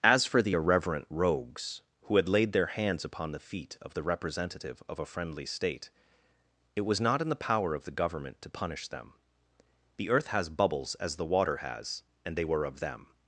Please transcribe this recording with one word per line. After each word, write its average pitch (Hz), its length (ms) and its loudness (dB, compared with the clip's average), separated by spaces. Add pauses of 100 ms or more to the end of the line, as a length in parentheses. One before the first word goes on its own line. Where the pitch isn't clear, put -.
As 127 220 8
for 127 160 4
the 98 140 2
irreverent 85 560 4
rogues 76 720 0 (200)
who 107 120 0
had 95 140 6
laid 104 240 4
their 92 140 4
hands 101 360 -2
upon 78 300 -6
the 73 60 -8
feet - 420 -10
of - 140 -16
the 76 80 -4
representative 85 840 -4
of 80 120 -8
a 76 40 -4
friendly 78 400 -8
State, - 460 -4 (840)
it 104 60 -2
was 101 180 0
not 123 200 2
in 160 80 -2
the - 160 -4
power 101 300 2
of 69 80 -6
the 73 80 -10
Government 78 500 -4
to 80 80 -14
punish 82 380 -8
them. 58 260 -12 (840)
The 95 120 -4
earth 135 200 2
has 90 200 0
bubbles 78 460 0
as 82 220 -6
the 85 80 -2
water 85 320 2
has, - 480 -10 (200)
and 82 120 -4
they 85 80 0
were 78 200 0
of 69 140 -8
them. 64 300 -8 (180)